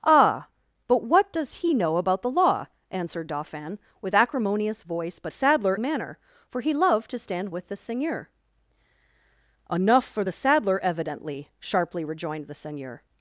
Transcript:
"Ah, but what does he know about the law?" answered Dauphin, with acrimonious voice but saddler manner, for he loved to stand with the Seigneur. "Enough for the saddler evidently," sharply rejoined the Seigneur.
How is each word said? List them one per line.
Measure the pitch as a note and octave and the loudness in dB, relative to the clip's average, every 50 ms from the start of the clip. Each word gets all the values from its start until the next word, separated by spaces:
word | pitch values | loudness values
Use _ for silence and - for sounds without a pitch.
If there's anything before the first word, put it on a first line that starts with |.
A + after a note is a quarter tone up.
| - | 6
"Ah, | D#4+ D#4 D4 A3+ D#3+ A2 C3+ D#3 _ _ _ _ _ _ _ _ | 8 8 8 8 6 4 -2 -8 _ _ _ _ _ _ _ _
but | - A#3+ A#3+ - | 0 0 0 2
what | A#3 D4+ F#4+ G4+ _ | 4 4 4 4 _
does | - E4 D4 - - | -4 -4 -2 -2 -4
he | - - E4+ D#4 | -2 0 0 2
know | A#3 F3+ D#3 D#3+ | 2 2 2 2
about | F3 F3+ F#3 F#3 G3 | 0 2 2 0 0
the | - B3 | -2 -2
law?" | C4 E4+ F#4 C#4 D#3+ A2 - _ _ _ _ _ | 0 2 2 2 2 0 -4 _ _ _ _ _
answered | - F#3 F3 E3 - E3+ D#3+ | -6 -6 -6 -4 -6 -8 -6
Dauphin, | D#3 D#3 C#3+ D#3 - - D3+ D3+ D#3 G3+ - _ _ _ _ | -6 -6 -6 -6 -8 -10 -10 -10 -10 -10 -12 _ _ _ _
with | - F#3 - | -6 2 4
acrimonious | G3+ A#3 - - C4+ A3 G3 G#3 G#3+ G#3+ G#3+ A3 - - | 4 4 4 0 -2 -2 0 0 0 -2 -2 -4 -6 -8
voice | E3 E3+ E3+ E3 E3+ - - | -6 -6 -4 -4 -4 -8 -8
but | - D#3+ | -6 -4
saddler | - - C4+ A3+ G#3 - G3+ F#3+ F#3+ G3 | -2 2 4 4 2 4 2 0 0 0
manner, | A3 F#3+ G#3+ A#3 D#3+ A#2 D3 _ _ _ _ _ _ _ | -2 -2 -2 -4 -6 -8 -12 _ _ _ _ _ _ _
for | - B3+ | -8 -4
he | A3 D4+ D4 | -2 -2 0
loved | C#4+ F4+ F#4 B3 A3 A3+ - | 2 2 2 2 2 0 -4
to | - | -6
stand | A#3 - - F#3 F3 G3 G3+ | -6 -4 -4 -4 -4 -4 -6
with | E3 F3+ - | -8 -10 -8
the | _ G3+ | _ -8
Seigneur. | - - - A3+ B3 C#4+ E4 B3+ C#3+ - _ _ _ _ _ _ _ _ _ _ _ _ _ _ _ _ _ _ _ _ _ _ _ _ _ _ _ _ - | -8 -6 -6 -4 -4 -4 -4 -4 -6 -8 _ _ _ _ _ _ _ _ _ _ _ _ _ _ _ _ _ _ _ _ _ _ _ _ _ _ _ _ -4
"Enough | - F3 F#3 G#3 A#3 C4 B3 | -2 0 4 4 4 4 2
for | - - A3 G3 | 0 -6 -4 -4
the | F#3+ | -2
saddler | E3+ - - C4 D4 D#4 G#3+ G3 F#3+ F#3+ | -2 0 2 4 2 4 2 0 0 0
evidently," | F#3+ F#3 E3 D#3+ D#3 D3+ D3 - - D#3 C#3+ C#3 D3 _ _ _ | 0 -2 -2 -2 -4 -6 -6 -8 -8 -8 -8 -8 -12 _ _ _
sharply | - - - F#3 E3+ E3+ - F3+ D#3+ | -8 0 0 0 0 0 -4 -6 -6
rejoined | D3+ D#3+ D#3+ F3 D#3+ D3+ D#3 D3 | -6 -6 -6 -6 -6 -6 -8 -8
the | C#3+ D3 | -10 -10
Seigneur. | - - D3+ D3+ C#3+ C3+ C3 A#2 - _ _ _ _ | -10 -8 -8 -8 -8 -10 -10 -12 -14 _ _ _ _